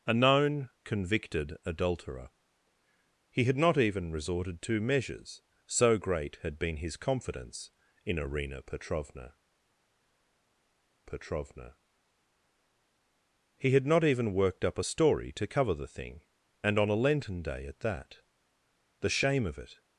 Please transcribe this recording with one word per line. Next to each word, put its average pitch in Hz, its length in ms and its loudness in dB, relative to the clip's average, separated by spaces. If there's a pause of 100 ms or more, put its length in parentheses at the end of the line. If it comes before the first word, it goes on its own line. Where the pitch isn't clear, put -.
A 117 60 2
known, 139 560 4 (140)
convicted 92 800 -2
adulterer. 87 680 -4 (960)
He 131 140 0
had 131 120 2
not 160 220 4
even 98 340 0
resorted 87 520 -4
to 107 180 -2
"measures," - 600 -4 (260)
so 117 300 4
great 85 440 -4
had 78 160 -6
been 82 200 -4
his 80 200 -8
confidence - 760 -6 (340)
in 95 120 -2
Arina 69 440 -6
Petrovna 73 760 -8 (1700)
Petrovna; 71 760 -8 (1800)
he 135 140 2
had 131 140 6
not 160 200 4
even 120 280 2
worked 95 300 2
up 92 160 0
a 92 60 -2
story 80 500 2
to 104 140 -6
cover 123 260 0
the 73 140 -6
thing. 65 340 -12 (420)
And 104 140 4
on 104 120 4
a 104 60 4
Lenten 120 460 0
day 67 240 -6
at 71 160 -12
that. 87 400 -6 (800)
The 101 80 0
shame 139 360 2
of 76 120 -4
it! - 220 -16 (200)